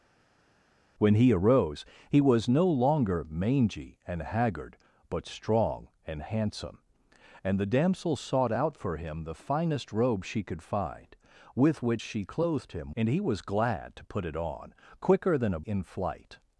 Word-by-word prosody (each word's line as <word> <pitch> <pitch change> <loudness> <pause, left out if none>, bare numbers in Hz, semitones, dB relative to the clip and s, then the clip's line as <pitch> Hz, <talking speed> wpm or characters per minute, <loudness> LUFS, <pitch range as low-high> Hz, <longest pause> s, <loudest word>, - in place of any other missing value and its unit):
When 105 0 +6
he 120 +3 +7
arose, 100 - +4 0.2
he 145 - +7
was 120 -7 +5
no 150 +9 +5
longer 125 - +3
mangy 100 - -1
and 90 -2 -5
haggard, 110 -1 -2 0.3
but - - -5
strong 110 0 -1 0.2
and 80 -1 -8
handsome. 110 +1 -5 0.6
And 95 +1 0
the 100 - 0
damsel 170 - +2
sought 130 -1 0
out 155 +7 0
for 80 - -5
him 80 0 -8
the 80 0 -9
finest 145 -6 -2
robe 110 -5 +1
she - - -3
could - - -9
find, - - -6 0.4
with 145 +2 +4
which 115 -2 0
she 110 -1 -6
clothed 155 - -2
him. 75 0 -10
And 110 0 +1
he 155 - +2
was 200 - -1
glad 110 +1 -2
to - - -17
put 100 - -6
it 80 -2 -6
on, 80 -1 -7 0.3
quicker 185 -3 +4
than 115 -7 0
a 80 - -6
in 95 +4 -4
flight. - - -8
115 Hz, 165 wpm, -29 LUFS, 95-140 Hz, 0.6 s, he